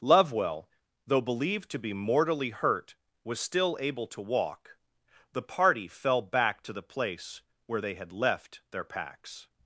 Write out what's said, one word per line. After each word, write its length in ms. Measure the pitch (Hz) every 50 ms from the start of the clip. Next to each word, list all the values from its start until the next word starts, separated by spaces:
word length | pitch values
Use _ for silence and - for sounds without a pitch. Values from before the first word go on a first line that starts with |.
Lovewell, 640 | 117 127 160 190 190 147 120 110 98 85 78 78 - _ _ _ _ _ _ _ _
though 160 | 117 135 135
believed 480 | 120 123 123 117 139 180 208 214 - _
to 80 | - 135
be 140 | 107 110 98
mortally 560 | 98 101 107 120 147 160 160 160 147 139 120
hurt, 460 | 110 - - 139 107 90 - - - _ _ _ _ _ _
was 160 | 113 120
still 400 | - - - - 180 185 180 165 -
able 260 | 135 143 139 123 113
to 140 | - - -
walk, 560 | 101 101 127 113 90 78 - _ _ - - _ _ _ _ _ _ _ _ - _ _ _
the 100 | 131 -
party 440 | - - - 185 185 156 117 95
fell 340 | 87 - - - 135 127 123
back 420 | 107 92 - 127 120 110 101 _ -
to 100 | - 107
the 80 | 101
place 600 | 90 _ - 135 123 104 87 82 - - - - _ _ _ _ _
where 140 | - 113 107
they 160 | 101 104 92
had 180 | 90 95 85
left 480 | 90 98 123 123 101 - - - - - _ _
their 140 | - 95 87
packs. 600 | _ - 95 82 69 - _ - - - - - _ _ _ _